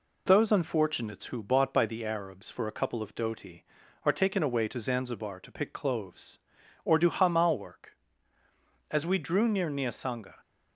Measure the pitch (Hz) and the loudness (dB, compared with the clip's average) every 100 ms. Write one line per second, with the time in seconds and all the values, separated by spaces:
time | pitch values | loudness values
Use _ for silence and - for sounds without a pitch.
0 | _ _ - 196 220 202 160 160 151 - | _ _ 4 6 6 2 2 2 2 0
1 | 110 101 - 120 104 131 135 139 110 113 | -6 -6 -6 -6 2 2 4 2 2 -2
2 | 110 107 95 95 - - 110 - - 117 | -4 -4 -6 -12 -12 -4 -6 -2 -4 -2
3 | 107 - 113 113 95 85 _ _ - _ | -6 -4 -4 -4 -12 -16 _ _ -20 _
4 | 151 147 190 190 147 120 110 123 110 127 | -2 2 0 0 0 0 -2 -2 -2 -2
5 | 127 107 107 92 - - 143 - 143 120 | -2 -6 -6 -8 -14 -8 -8 -4 -2 -2
6 | 95 - - - _ _ - _ - 156 | -6 -12 -12 -12 _ _ -20 _ 2 4
7 | 170 - 180 170 170 123 95 - - _ | 4 4 4 4 2 0 -6 -16 -20 _
8 | _ _ _ _ _ _ _ _ _ 151 | _ _ _ _ _ _ _ _ _ -2
9 | 160 190 147 185 233 202 165 143 127 - | 0 -2 0 0 2 0 -2 -2 -2 -2
10 | 135 120 92 - _ _ _ | -4 -6 -10 -20 _ _ _